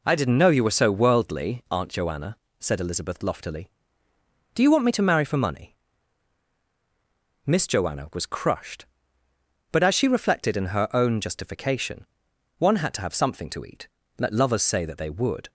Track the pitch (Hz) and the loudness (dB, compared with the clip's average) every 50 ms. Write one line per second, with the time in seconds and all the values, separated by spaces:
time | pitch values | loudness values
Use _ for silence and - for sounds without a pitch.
0 | _ - 165 151 139 123 120 131 175 185 156 127 113 110 - - 127 107 101 95 | _ 0 0 2 2 2 4 6 6 6 6 4 2 2 2 4 2 2 4 4
1 | 117 123 120 120 107 - 78 69 71 92 123 120 _ _ - 90 92 - - 101 | 4 4 4 4 2 -2 -6 -6 -4 -4 -6 -6 _ _ -4 -4 -4 -4 -4 -4
2 | 87 82 78 73 73 95 110 _ _ _ _ _ - - 113 90 90 87 85 90 | -2 -2 -4 -6 -8 -10 -12 _ _ _ _ _ -4 -4 -2 -2 -2 -4 -4 -4
3 | 87 92 87 - - 95 87 - - 87 78 78 90 - _ _ _ _ _ _ | -6 -6 -8 -4 -4 -4 -4 -4 -8 -8 -8 -8 -12 -14 _ _ _ _ _ _
4 | _ _ _ _ _ _ _ _ _ _ _ - 247 294 311 302 233 240 233 - | _ _ _ _ _ _ _ _ _ _ _ 4 6 6 6 6 4 2 2 2
5 | 202 190 170 156 147 - - 139 120 92 71 - - - _ _ _ _ _ _ | 2 4 4 2 2 0 0 0 0 -2 -4 -8 -16 -20 _ _ _ _ _ _
6 | _ _ _ _ _ _ _ _ _ _ _ _ _ _ _ _ _ _ _ _ | _ _ _ _ _ _ _ _ _ _ _ _ _ _ _ _ _ _ _ _
7 | _ _ _ _ _ _ _ _ _ 135 156 190 - - - 107 90 82 73 71 | _ _ _ _ _ _ _ _ _ 0 0 0 0 0 0 0 0 0 -4 -6
8 | 73 78 - 87 - _ - - - 165 - - - - - - - _ _ _ | -12 -8 -8 -8 -6 _ -8 -4 -2 -2 -2 -2 -6 -16 -18 -18 -20 _ _ _
9 | _ _ _ _ _ _ _ _ _ _ _ _ _ _ - 160 175 190 - - | _ _ _ _ _ _ _ _ _ _ _ _ _ _ 0 2 4 4 4 2
10 | - 269 254 226 - - 180 - - 120 98 101 95 90 101 104 104 - - 123 | 2 2 2 2 2 0 -2 0 -2 -2 -2 0 -2 -2 0 0 0 0 2 0
11 | 123 120 117 107 95 87 - - 90 - 101 - - 135 135 117 - - - - | 2 2 0 -2 -2 -6 -8 -10 -10 -10 -12 -6 -4 -4 -4 -4 -4 -8 -8 -12
12 | - _ _ _ _ _ _ _ _ _ _ _ 160 190 226 185 151 123 - - | -16 _ _ _ _ _ _ _ _ _ _ _ 2 2 2 2 -2 -4 -6 -6
13 | 95 85 - - 143 131 - - 85 67 - 78 57 50 50 _ - _ _ _ | -8 -8 -2 -2 -2 -2 -2 -6 -12 -10 -10 -10 -12 -12 -16 _ -20 _ _ _
14 | _ _ _ - 123 - 107 113 135 127 117 104 - - - 95 85 78 73 - | _ _ _ -6 -6 -2 0 0 2 2 2 0 0 0 -2 -2 -2 -4 -6 -8
15 | 78 78 78 92 123 120 78 - - - | -8 -8 -4 -4 -4 -4 -4 -6 -10 -14